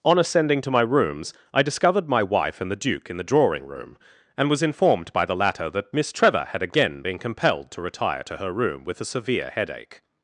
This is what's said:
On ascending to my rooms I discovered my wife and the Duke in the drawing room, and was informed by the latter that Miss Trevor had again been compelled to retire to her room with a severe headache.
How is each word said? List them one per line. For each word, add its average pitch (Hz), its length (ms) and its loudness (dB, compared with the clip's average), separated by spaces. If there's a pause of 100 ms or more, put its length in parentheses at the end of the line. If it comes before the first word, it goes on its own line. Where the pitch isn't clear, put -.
On 170 140 6
ascending 156 440 2
to 131 100 -4
my 123 100 4
rooms 113 520 0 (200)
I 135 80 4
discovered 175 480 2
my 120 140 4
wife 90 360 0
and 92 120 -4
the 101 40 -2
Duke 101 340 -4
in 85 80 -8
the 90 60 -6
drawing 87 420 2
room, 64 320 -14 (380)
and 143 140 0
was 147 140 2
informed 143 500 2
by 87 120 2
the 90 100 -2
latter 92 340 0
that 95 240 -4
Miss 147 180 -2
Trevor 85 380 2
had 87 140 -4
again 87 400 0
been 92 160 -6
compelled 107 540 -2
to 90 100 -10
retire 85 420 -4
to 78 140 -10
her 92 160 -6
room 87 320 -2
with 87 140 -6
a 113 40 -6
severe 107 460 -4
headache. 76 520 -8 (220)